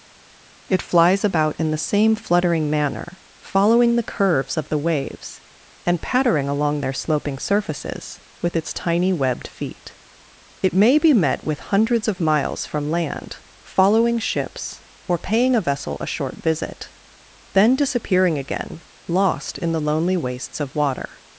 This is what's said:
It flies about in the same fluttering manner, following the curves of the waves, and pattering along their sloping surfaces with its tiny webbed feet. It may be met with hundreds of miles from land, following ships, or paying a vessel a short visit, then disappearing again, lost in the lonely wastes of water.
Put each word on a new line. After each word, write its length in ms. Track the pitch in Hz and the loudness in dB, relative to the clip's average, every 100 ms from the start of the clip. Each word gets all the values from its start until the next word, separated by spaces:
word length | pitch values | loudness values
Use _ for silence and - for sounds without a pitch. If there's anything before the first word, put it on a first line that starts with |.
| - - - - - - - | -20 -20 -20 -20 -20 -20 -2
It 140 | 185 | -2
flies 400 | - 175 170 196 | 2 4 4 4
about 320 | 202 175 156 - | 2 0 0 0
in 140 | 156 | -2
the 120 | 156 | -2
same 300 | - 208 220 | 0 2 2
fluttering 560 | 220 - 175 175 165 151 | 2 2 2 4 0 2
manner, 500 | 151 147 113 - - - - | 0 0 -2 -10 -16 -20 -20
following 560 | - 196 208 233 240 233 | -4 0 4 4 4 2
the 140 | 226 | -2
curves 460 | - 196 143 139 - | 0 2 2 0 -6
of 140 | 147 | -2
the 80 | 151 | -2
waves, 640 | 156 156 139 - - - - - - - | 0 -2 -4 -10 -16 -18 -20 -20 -20 -6
and 180 | - 175 | -2 -2
pattering 460 | - 254 262 160 139 | 0 0 2 2 0
along 340 | 143 147 147 | 0 0 0
their 120 | 135 | -2
sloping 460 | 131 - 151 147 135 | -4 -2 -2 -2 -6
surfaces 800 | - 202 - - - - - - - - | -2 -2 -2 -8 -6 -8 -12 -18 -20 -4
with 160 | 175 165 | -2 -2
its 160 | - | -6
tiny 400 | - 175 170 185 | -6 -2 0 0
webbed 360 | 175 135 123 - | 2 0 -2 -8
feet. 480 | - 139 - - - - - - - - - | -8 -8 -8 -18 -20 -20 -20 -20 -20 -20 -4
It 120 | 190 | 0
may 260 | 180 214 294 | 4 4 4
be 120 | 320 | 4
met 320 | 247 147 - | 4 2 0
with 160 | - 151 | -4 -6
hundreds 480 | - 196 220 240 220 | -2 0 2 0 0
of 120 | 190 | -2
miles 480 | 156 151 127 71 - | 0 2 0 -4 -4
from 240 | 151 147 | -4 -2
land, 460 | 170 160 - - - - - | -2 -2 -6 -10 -16 -18 -20
following 560 | - - 190 220 233 233 | -4 2 4 4 2 0
ships, 640 | - 151 135 - - - - - - | -2 -4 -4 -8 -12 -14 -20 -16 -4
or 100 | 170 | -2
paying 380 | - 226 254 254 | 0 2 2 2
a 60 | |
vessel 360 | 156 139 - 143 | 0 -2 -4 -6
a 60 | - | -6
short 380 | - 135 - | -4 -6 -2
visit, 480 | 165 156 - - - - - - - - - | -2 -2 -4 -8 -16 -18 -20 -20 -20 -20 -2
then 220 | 190 220 262 | 2 4 4
disappearing 640 | 285 233 - 185 185 151 | 0 -2 0 2 2 0
again, 460 | 131 - - 165 - - - | -4 -6 -6 -10 -16 -16 -4
lost 500 | 175 196 139 - - | 0 0 -2 -8 -4
in 140 | 165 | -2
the 100 | 160 | 0
lonely 340 | 151 156 175 185 | 0 0 0 0
wastes 440 | 127 127 - - | -2 -6 -10 -6
of 160 | 139 147 | -4 0
water. 460 | 143 131 - - - | -2 -2 -8 -12 -20